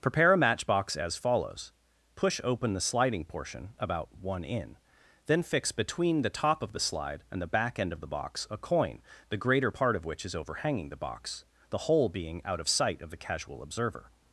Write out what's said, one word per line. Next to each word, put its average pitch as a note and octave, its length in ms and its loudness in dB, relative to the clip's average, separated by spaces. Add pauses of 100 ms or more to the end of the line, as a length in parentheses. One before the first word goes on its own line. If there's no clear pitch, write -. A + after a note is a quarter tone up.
Prepare E3 320 6
a G3 40 8
matchbox A2+ 600 4
as E2 180 -2
follows: G#2+ 580 0 (420)
Push - 280 0
open A#2+ 300 2
the F#2 80 0
sliding A#2+ 420 2
portion D2+ 540 -10
about E2+ 320 -2 (100)
one F#2 240 -4
in. E2 340 -6 (500)
Then E3 160 4
fix - 280 -2
between E3 520 0
the A2+ 80 0
top - 320 0
of G#2+ 80 -8
the - 80 -8
slide D2 500 -4
and F#2+ 100 -4
the F2 140 -2
back A#2 240 0
end F2+ 160 0
of D#2+ 80 -8
the D#2 60 -10
box - 420 -6
a G#2 80 -8
coin, G#2+ 460 0 (260)
the G#2+ 80 -2
greater B2+ 320 2
part A2+ 300 2
of D#2+ 80 -4
which D#2+ 200 -6
is F2 120 -4
overhanging E2 520 -4
the C#2 80 -10
box, - 480 -8 (260)
the - 180 -4
whole D3+ 180 6
being E2+ 380 -4
out F2+ 160 -2
of D#2 80 -2
sight G2+ 320 0
of D#2 100 -12
the F2 60 -12
casual - 440 -8
observer. G2 480 -6 (240)